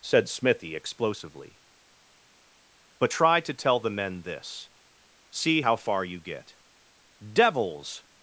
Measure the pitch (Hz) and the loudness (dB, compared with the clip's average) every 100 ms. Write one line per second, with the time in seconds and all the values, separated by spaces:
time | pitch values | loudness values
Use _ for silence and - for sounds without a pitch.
0 | - 127 92 - 127 117 82 78 - - | 4 4 4 -2 0 0 -2 -10 -10 -4
1 | 110 104 80 71 69 - _ _ _ _ | -2 -2 -12 -16 -20 -20 _ _ _ _
2 | _ _ _ _ _ _ _ _ _ _ | _ _ _ _ _ _ _ _ _ _
3 | 123 - 165 170 165 117 139 123 117 101 | -2 4 4 4 0 -2 2 2 0 -2
4 | 98 90 87 76 - - - _ _ _ | -4 -6 -10 -10 -12 -16 -16 _ _ _
5 | _ _ _ - 165 160 123 113 - 98 | _ _ _ -4 0 2 4 2 0 -2
6 | 92 90 85 71 - - _ _ _ _ | -2 -8 -12 -14 -14 -20 _ _ _ _
7 | _ _ 104 113 233 147 95 76 71 - | _ _ -2 4 4 4 -2 -4 -12 -16
8 | _ _ | _ _